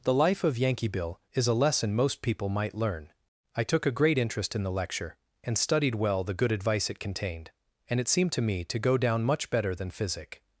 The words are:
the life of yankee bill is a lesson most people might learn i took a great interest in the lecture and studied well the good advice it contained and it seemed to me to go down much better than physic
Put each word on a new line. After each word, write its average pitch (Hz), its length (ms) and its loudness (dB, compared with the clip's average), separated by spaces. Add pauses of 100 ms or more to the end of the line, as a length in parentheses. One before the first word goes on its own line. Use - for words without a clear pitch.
the 127 120 4
life 170 280 2
of 143 140 2
yankee 123 300 0
bill 85 320 -4 (160)
is 120 120 2
a 117 60 2
lesson 120 400 2
most 131 300 0
people 107 260 -2
might 104 240 -2
learn 95 400 -4 (420)
i 117 80 0
took 160 220 0
a 143 60 4
great 143 260 4
interest 110 380 -2
in 104 80 0
the 95 80 -2
lecture 92 440 -4 (280)
and 117 160 -2
studied 147 340 2
well 101 300 0
the 95 100 -4
good 113 180 0
advice 107 380 0
it 107 80 -10
contained 87 540 -6 (360)
and 120 120 0
it 123 80 -2
seemed 180 240 2
to - 100 0
me 101 220 0
to 113 160 -4
go 127 180 2
down 117 260 2
much 139 280 0
better 104 240 0
than 92 160 -6
physic - 500 -6 (180)